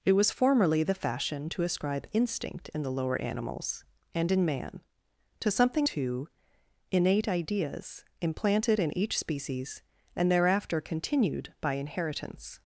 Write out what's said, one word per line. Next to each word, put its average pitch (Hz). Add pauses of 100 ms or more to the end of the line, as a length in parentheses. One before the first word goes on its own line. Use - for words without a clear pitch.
It 190
was 196
formerly 202
the 185
fashion 143
to -
ascribe 143
instinct -
in 156
the 135
lower 131
animals, - (280)
and 170
in 185
man, - (580)
to 208
something 254
to 127 (640)
"innate 185
ideas" 175 (160)
implanted 208
in 156
each 196
species 139 (320)
and 180
thereafter 180
continued 160
by 139
inheritance. - (140)